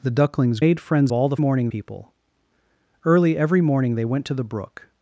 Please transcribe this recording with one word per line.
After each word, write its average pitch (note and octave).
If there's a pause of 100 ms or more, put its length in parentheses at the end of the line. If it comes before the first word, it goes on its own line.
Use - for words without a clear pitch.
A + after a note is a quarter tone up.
The C3
Ducklings B2
made D#3+
friends C#3+
all B2
the C#3
morning C3+
people. G#2 (920)
Early E3
every D#3
morning C3+
they A2+
went C3
to C#3+
the B2+
brook. G#2+ (120)